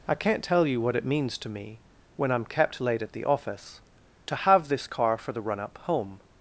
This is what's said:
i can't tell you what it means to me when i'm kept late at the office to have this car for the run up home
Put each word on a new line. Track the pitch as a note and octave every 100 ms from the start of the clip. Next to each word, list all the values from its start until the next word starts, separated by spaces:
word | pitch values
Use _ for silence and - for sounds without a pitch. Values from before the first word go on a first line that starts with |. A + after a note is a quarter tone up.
| -
i |
can't | D#3 G3+ G#3+
tell | - F3
you | D#3 A#2+
what | A#2+
it | B2
means | C3 D3+ C3 -
to | A2+
me | G#2 G#2 A2+ - - _
when | - C#3
i'm | B2
kept | A2 - D#3 -
late | B2 A2+
at | G#2+
the | -
office | - C#3+ - G2+ - - - _ _ _ -
to |
have | C#3+ F#3+ F#3+ D3
this | C3+ -
car | - A#2 A2+
for | -
the | A2+
run | G#2+ G2+
up | G#2 -
home | - D#3 G2 G2 - -